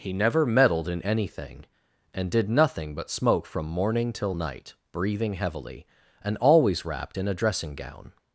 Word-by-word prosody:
He 95 - -6
never 115 +11 +2
meddled 110 -9 +4
in 85 -1 -4
anything, 105 -1 -4 0.5
and 95 -1 -4
did 115 -3 +2
nothing 110 - +2
but 85 - -8
smoke - - +1
from 80 - -6
morning 110 +8 -1
till 100 -3 -3
night, 80 -7 -7 0.2
breathing 105 +4 -2
heavily, 85 -6 -7 0.3
and 105 +1 -3
always 135 - +5
wrapped - - -7
in 95 +1 -3
a 100 - 0
dressing 90 -8 -2
gown. - - -13
100 Hz, 165 wpm, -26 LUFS, 85-115 Hz, 0.5 s, always